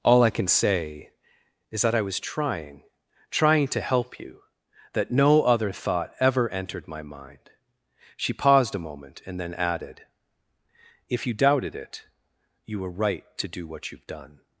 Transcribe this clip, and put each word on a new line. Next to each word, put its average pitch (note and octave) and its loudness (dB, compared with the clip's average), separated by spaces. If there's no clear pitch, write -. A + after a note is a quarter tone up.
All B2 6
I A2+ 4
can G2 -2
say D#2+ -2
is G#2+ -2
that A2+ 2
I A2+ 0
was G2 -4
trying E2 -6
trying D3+ 4
to - -2
help - -2
you: - -14
that G#2 -2
no C#3+ 6
other A2 2
thought F2+ -2
ever B2+ 2
entered F#2 -6
my D#2 -8
mind." C#2 -16
She - -4
paused C#3 6
a E2+ -4
moment C#2+ -12
and F#2 -6
then F2 -4
added: E2+ -4
"If B2 -4
you A#2 -2
doubted B2+ 2
it, - -12
you G#2+ -4
were F#2 -2
right G2 -2
to - -4
do E2+ -8
what D#2 -10
you've - -18
done." D2 -12